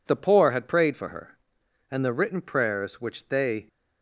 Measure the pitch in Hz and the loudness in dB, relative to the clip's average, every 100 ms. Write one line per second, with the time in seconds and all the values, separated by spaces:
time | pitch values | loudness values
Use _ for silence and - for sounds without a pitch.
0 | - 143 - 202 151 123 - 170 160 131 | -2 -2 4 6 6 2 -2 2 2 -2
1 | 92 80 - _ _ _ _ _ _ 135 | -12 -12 -18 _ _ _ _ _ _ -4
2 | 131 120 196 180 - 139 113 101 98 - | -2 -2 -4 -4 -4 -2 0 -2 -6 -8
3 | 120 - - 135 135 110 104 _ _ _ | -10 -10 -6 -2 -2 -4 -10 _ _ _